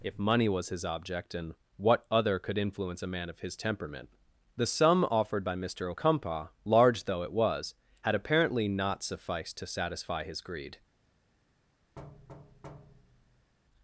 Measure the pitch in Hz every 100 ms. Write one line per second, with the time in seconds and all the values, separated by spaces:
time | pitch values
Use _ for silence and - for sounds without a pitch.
0 | 98 - 101 117 113 92 87 90 87 82
1 | 92 87 - 85 82 - _ - 104 117
2 | _ 113 107 92 - 98 101 98 92 90
3 | 92 90 87 - 92 - 110 104 80 69
4 | 64 _ _ _ _ - 120 - 160 180
5 | 170 113 107 104 95 90 92 - 90 85
6 | 156 156 92 80 76 _ 104 110 123 113
7 | - 90 87 107 107 73 - - _ _
8 | 110 104 - 156 165 120 104 98 98 90
9 | - 90 - 85 82 - 90 - 87 85
10 | - 82 80 78 - 80 69 - _ _
11 | _ _ _ _ _ _ _ _ _ -
12 | - - - - - - 147 - - -
13 | _ _ _ _ _ _ _ _